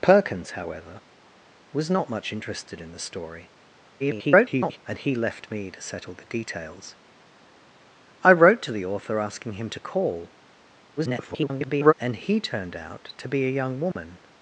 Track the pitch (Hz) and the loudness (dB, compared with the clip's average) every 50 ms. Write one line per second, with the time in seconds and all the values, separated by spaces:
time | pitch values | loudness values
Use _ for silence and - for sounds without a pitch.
0 | - - 190 208 190 - 113 90 - - - 95 87 85 82 82 85 87 92 113 | 8 8 8 8 6 2 -6 -6 -8 -10 -10 -10 -8 -8 -10 -12 -12 -16 -18 -18
1 | - - - - - - - - - - - - - - - 139 160 156 185 190 | -20 -20 -20 -20 -20 -20 -20 -20 -20 -20 -20 -20 -20 -6 -4 -4 0 0 0 0
2 | 156 - 117 104 - - 110 107 - - - - - - - 85 85 82 82 - | 0 -2 -6 -6 -6 -6 -8 -8 -8 -8 -10 -10 -10 -12 -14 -14 -12 -14 -12 -12
3 | - - - 95 82 80 82 85 - - - - - - - - - - - - | -12 -10 -8 -10 -10 -10 -12 -14 -16 -20 -20 -20 -20 -20 -20 -20 -20 -20 -8 -4
4 | 135 143 113 104 - 147 147 196 254 - - 131 113 127 - - - - 110 - | -4 -2 -2 -2 2 6 8 8 6 6 2 0 0 0 -4 -8 -10 -10 -10 -4
5 | - 143 131 117 113 104 - - - - 113 107 98 92 87 - - - - 92 | -2 -2 0 0 0 -2 -2 -6 -10 -8 -8 -6 -6 -8 -10 -14 -12 -10 -10 -10
6 | - - 90 - - - - 117 110 - - 90 80 78 76 92 - - - - | -10 -12 -16 -16 -12 -8 -6 -6 -6 -6 -8 -10 -10 -10 -14 -16 -18 -20 -20 -20
7 | - - - - - - - - - - - - - - - - - - - - | -20 -20 -20 -20 -20 -20 -20 -20 -20 -20 -20 -20 -20 -20 -20 -20 -20 -20 -20 -20
8 | - - - - - 185 185 165 165 180 226 233 - - 113 104 90 92 101 98 | -20 -20 -18 4 8 8 10 10 10 8 8 4 -2 -6 -4 -4 -2 -2 -4 -4
9 | - - 110 107 104 104 - - - 117 104 92 113 104 - - - - - 190 | -4 -2 -2 -2 -2 -4 -6 -8 -10 -8 -6 -6 -8 -8 -8 -10 -12 -4 -2 0
10 | 190 139 90 85 85 - - - - - - - - - - - - - - 147 | 0 0 -2 -4 -8 -12 -18 -20 -20 -20 -20 -20 -20 -20 -20 -20 -20 -10 -4 -4
11 | 160 123 123 113 - - 113 - 156 139 139 135 143 135 147 143 147 151 156 - | -2 -2 -2 -4 -4 -8 -4 -4 -2 -2 -2 -4 -4 -2 -2 6 6 6 6 6
12 | 120 123 117 101 - - 208 220 - - - 107 92 87 85 82 80 80 - - | 0 -4 -4 -4 0 0 0 0 0 -2 -6 -4 -6 -6 -8 -10 -10 -12 -14 -14
13 | - - - - - 131 135 139 131 131 131 135 131 131 127 131 160 185 175 90 | -16 -18 -18 -12 -6 -2 0 0 0 0 0 0 -2 -2 -2 -2 -4 -4 -4 -6
14 | - 82 185 - - - - - | -10 -12 -16 -20 -20 -20 -20 -20